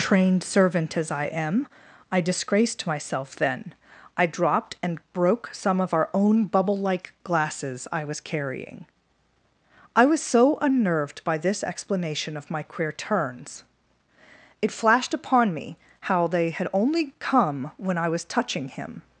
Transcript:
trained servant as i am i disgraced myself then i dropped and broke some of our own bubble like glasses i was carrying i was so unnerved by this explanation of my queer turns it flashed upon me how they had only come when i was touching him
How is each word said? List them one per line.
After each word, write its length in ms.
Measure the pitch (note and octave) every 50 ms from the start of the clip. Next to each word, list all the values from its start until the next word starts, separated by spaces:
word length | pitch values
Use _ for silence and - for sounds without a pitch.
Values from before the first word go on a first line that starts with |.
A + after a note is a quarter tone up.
trained 420 | - - G#3 F#3+ F#3 F#3 F#3 F3+ -
servant 540 | - - G3+ F#3+ F#3 E3 F3 D#3+ D3+ -
as 140 | F3 D#3 -
i 140 | D#3+ C#3+ D3
am 420 | - - E3 D#3 D#3 F3 B3 C#4+ - _ - - - - - _ _
i 100 | F#3+ F#3
disgraced 680 | E3 F3+ F3+ - - - G3+ G#3 A#3 A3 - - -
myself 480 | F3 D3+ D3 - - - C3 C3+ - -
then 400 | - D3+ C3+ B2+ B2+ - D#3+ - _ _ - - - - - _
i 80 | - F3+
dropped 500 | E3 - - F3+ D3+ D#3+ G#3+ - - - _
and 160 | - F3 E3+ - _ _ _
broke 380 | F#3 F3 F3 A3 A#3+ - -
some 280 | - - - G#3 F#3 F#3
of 140 | F#3 F3 -
our 160 | D#3+ D#3 -
own 340 | - G3 G3+ G#3 A3 A3+ A3
bubble 340 | E3+ - F#3+ F#3+ G3+ G3+ G3
like 340 | G3 F#3+ F#3 F3+ - - _ _ _
glasses 640 | - F3 D#3+ D3+ D3+ - - - C#3 B2+ B2+ - -
i 120 | - D#3+ D3+
was 160 | D3 D3+ -
carrying 680 | _ - - D3+ C#3+ C3+ C3 - - - - - - _ _ _ _ _ _ _ _ _ _ _ _ _ _ _ _ _ _ - - _ _
i 120 | A3 B3
was 120 | C#4+ E4 -
so 380 | - - - A#3+ A#3+ C#4+ D#4 -
unnerved 640 | D4 C#4+ C4+ B3+ A3 F#3 E3 D#3 D3 C#3+ - - _
by 140 | F3 D#3+
this 260 | D#3 D#3 F#3 G#3 - -
explanation 720 | F3+ F3 - - - G3+ F#3 F3 D#3+ D3+ - - E3 D3+
of 140 | D3 D3 -
my 140 | E3+ D#3 D3
queer 280 | _ - - E3 D#3
turns 720 | D3 - - - A3 F#3 D3+ B2+ B2 - D3 - - - - _ _ _ _ _ _ _ _ _ _ _ - - - - - _ _ _
it 120 | - -
flashed 420 | - - - A3 A3+ B3+ B3 - E4
upon 400 | - - - C4 B3 A#3 G3+ E3
me 240 | D3 - - E3 _ _ _ _ _
how 240 | - - F#3+ F3 E3+
they 240 | E3+ F3 F3 E3+ E3
had 180 | D#3 - F#3 - -
only 400 | G3 G#3+ C#4 D#4+ E4+ D#4+ C4+ _ _
come 500 | - - - C4 G3 D#3 C#3+ C#3 B2+ D3+ -
when 220 | - F#3+ F#3 F3+ E3+
i 100 | E3+ E3+
was 140 | E3 E3+ -
touching 460 | _ - B3 B3 - - E3 C3 C3+
him 340 | - - C#3 - - - _ _ _ _